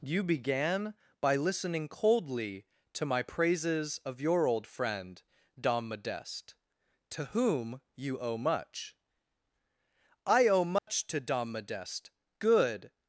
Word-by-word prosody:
"You 165 +9 0
began 170 - 0 0.3
by 140 -1 +4
listening 170 0 -1
coldly 130 - +1 0.3
to 155 - -2
my 125 -3 +1
praises 165 0 0
of 130 0 -8
your 165 +2 +3
old 115 -2 +1
friend, 100 -8 -5 0.4
Dom 120 -1 0
Modeste, 110 -2 -7 0.6
to 150 - -5
whom 135 - 0 0.2
you 130 0 -4
owe 115 -2 -3
much." 160 +7 -2 1.3
"I 245 -1 +7
owe 190 -3 +6
much 200 +4 0
to 155 - -1
Dom 120 -2 -2
Modeste! 110 -2 -7 0.3
Good." 225 +1 +4
145 Hz, 120 wpm, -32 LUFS, 120-175 Hz, 1.3 s, I